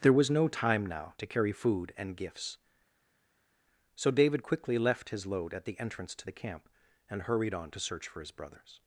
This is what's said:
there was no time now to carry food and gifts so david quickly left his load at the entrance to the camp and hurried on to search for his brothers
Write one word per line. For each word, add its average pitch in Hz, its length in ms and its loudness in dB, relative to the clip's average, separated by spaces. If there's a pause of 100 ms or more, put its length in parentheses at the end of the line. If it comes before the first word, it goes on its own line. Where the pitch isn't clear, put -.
there 135 120 10
was 135 180 6
no 156 160 4
time 113 400 2
now 80 320 -8
to 107 80 -8
carry 107 240 2
food 98 480 0
and 95 180 -6
gifts - 420 -10 (1400)
so - 160 2
david 143 340 4
quickly 127 360 -2
left 120 320 0
his 101 160 -6
load 90 260 -4
at 92 140 -10
the 101 120 -8
entrance 104 380 -8
to - 120 -12
the 95 60 -8
camp - 380 -12 (400)
and 101 140 -8
hurried 110 300 0
on 82 180 -8
to - 80 -14
search - 280 -8
for - 120 -14
his 76 120 -14
brothers - 440 -16 (100)